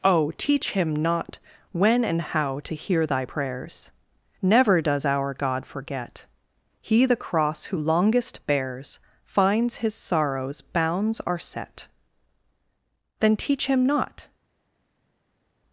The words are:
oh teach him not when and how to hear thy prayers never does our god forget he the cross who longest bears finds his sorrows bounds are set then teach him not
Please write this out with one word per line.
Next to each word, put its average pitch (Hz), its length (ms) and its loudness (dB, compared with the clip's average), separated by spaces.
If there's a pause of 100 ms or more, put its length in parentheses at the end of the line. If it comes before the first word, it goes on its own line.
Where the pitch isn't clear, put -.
oh 160 340 4
teach - 340 0
him 160 240 0
not 165 440 -2 (320)
when 220 320 2
and 165 180 0
how 147 400 -4
to - 140 -8
hear 165 300 0
thy 131 200 -2
prayers 135 680 -6 (500)
never 202 400 6
does 143 240 0
our 139 300 0
god 131 320 -2
forget 135 600 -10 (540)
he 233 240 4
the 247 120 2
cross 156 480 0
who 170 140 -4
longest 180 720 2
bears 131 520 -4 (260)
finds 214 520 2
his 220 180 -2
sorrows 139 680 -2
bounds 180 600 -2
are 175 180 -4
set - 480 -8 (1300)
then 214 160 4
teach - 320 -2
him 262 180 2
not - 440 -2 (1400)